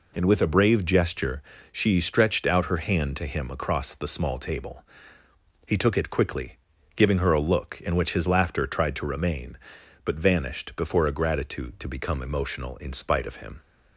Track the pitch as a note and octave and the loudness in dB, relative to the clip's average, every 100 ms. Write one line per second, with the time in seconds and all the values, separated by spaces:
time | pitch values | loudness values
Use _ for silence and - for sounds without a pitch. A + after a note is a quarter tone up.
0 | _ E2+ F2+ G#2 E2+ F2+ G#2 A2+ F2 F2+ | _ 0 4 4 4 6 6 4 4 4
1 | F2+ - C2+ C2 - - - - A2+ F2+ | 4 -2 -4 -6 -12 -20 -14 -2 2 2
2 | E2+ - A2 - - F2+ E2+ E2+ - F2+ | 2 2 2 2 2 2 2 -4 0 0
3 | C#2+ C#2 D2 D#2+ B1+ B1+ - D2+ - - | 0 -4 -4 -4 -6 -6 -2 -2 -4 -4
4 | C#2+ - D2+ C2 - D2 - - _ - | -4 -2 -2 -4 -6 -6 -8 -14 _ -20
5 | - - _ _ _ _ - G#2 A#2 G2+ | -20 -20 _ _ _ _ -4 2 2 2
6 | - - G#2+ C#2 B1 - _ _ _ - | 0 0 0 -2 -10 -16 _ _ _ 2
7 | G2+ F#2+ F2+ D2+ D#2 F2 - - - F2 | 4 6 4 2 4 0 0 -10 -2 0
8 | E2 F2+ E2+ F2+ F#2 - C2+ - D#2 C#2+ | 0 0 2 2 2 -2 -2 0 -2 -2
9 | D2 C#2 F2 C#2+ B1 - - - - _ | -6 -2 -2 -2 -8 -16 -20 -20 -20 _
10 | - D#2+ F#2 F2 C2 - - - E2 F2+ | -6 0 2 2 -2 -8 -10 -6 0 2
11 | D2+ C#2 D#2+ D2+ C#2+ - B1 - C#2 C2+ | 0 0 -2 -2 -4 -8 -8 -10 -10 -6
12 | - C#2+ C2 C#2+ C#2 - B1 - C2 - | -4 -4 -4 -4 -4 -6 -8 -10 -6 -6
13 | - D2 - - G#1+ - _ _ _ | 0 -2 -2 -10 -14 -16 _ _ _